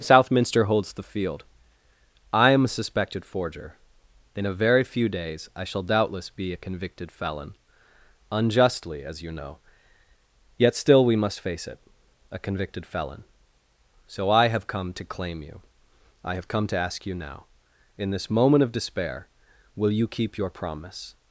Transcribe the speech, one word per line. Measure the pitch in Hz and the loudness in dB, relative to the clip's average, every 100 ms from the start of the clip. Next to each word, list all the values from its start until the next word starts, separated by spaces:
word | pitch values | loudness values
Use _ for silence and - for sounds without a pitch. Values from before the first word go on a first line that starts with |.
Southminster | - 131 127 123 120 117 | 8 6 8 2 4 2
holds | 101 107 92 | 4 2 0
the | - | -12
field. | - 107 92 73 - _ _ _ _ _ _ _ _ | -8 -4 -4 -6 -14 _ _ _ _ _ _ _ _
I | 107 123 | 4 6
am | 135 | 6
a | 127 | 4
suspected | - 110 - 95 95 | -2 -4 -4 -4 -8
forger; | - 98 85 78 - - _ _ _ _ _ | -8 -6 -6 -8 -16 -20 _ _ _ _ _
in | - 101 | -6 -6
a | |
very | 92 110 127 | 0 2 2
few | 127 123 113 | 2 -2 -2
days | 95 82 78 - | -2 -6 -10 -12
I | - | -10
shall | 92 98 | -6 -6
doubtless | 90 107 107 92 - | 0 2 2 -4 -10
be | - 92 | -8 -8
a | 87 | -8
convicted | 92 92 90 - 87 | -10 -8 -10 -10 -16
felon. | - 85 76 80 95 _ _ _ _ _ _ _ | -8 -8 -6 -12 -18 _ _ _ _ _ _ _
Unjustly, | 107 113 110 127 - 87 76 | -2 2 4 4 2 -10 -10
as | 69 78 | -10 -10
you | 82 | -10
know; | 80 71 76 _ _ _ _ _ _ _ _ _ _ | -10 -12 -14 _ _ _ _ _ _ _ _ _ _
yet | 117 | 2
still, | - - 135 | 2 6 8
we | 123 110 | 8 4
must | 104 - | 0 -4
face | 95 85 - | -8 -8 -10
it, | - _ _ _ _ _ | -16 _ _ _ _ _
a | 95 | -10
convicted | - 95 95 - | -6 -4 -4 -8
felon. | - 87 71 71 - _ _ _ _ _ _ _ _ | -8 -8 -8 -10 -20 _ _ _ _ _ _ _ _
So | - 98 | -4 4
I | 110 120 | 4 4
have | 110 - | 2 -4
come | 104 90 | -6 -6
to | - | -10
claim | 90 - 90 82 | -12 -8 -8 -8
you. | 76 - _ _ _ _ _ _ | -12 -18 _ _ _ _ _ _
I | - | -8
have | 90 - | -8 -4
come | 107 107 | -4 -2
to | 95 | -2
ask | 90 - | -4 -6
you | 98 | -8
now, | 90 73 - - _ _ _ _ - | -8 -10 -14 -20 _ _ _ _ -8
in | 101 | -4
this | 98 - | -4 0
moment | 110 131 147 | 2 6 6
of | 127 117 | 4 0
despair, | - - 85 64 - _ _ _ _ | -6 -6 -6 -8 -14 _ _ _ _
will | - 104 | -2 0
you | 107 113 | 2 -2
keep | - 113 - | -2 -4 -4
your | 95 | -6
promise | - 87 78 90 - - _ _ | -6 -8 -8 -12 -16 -18 _ _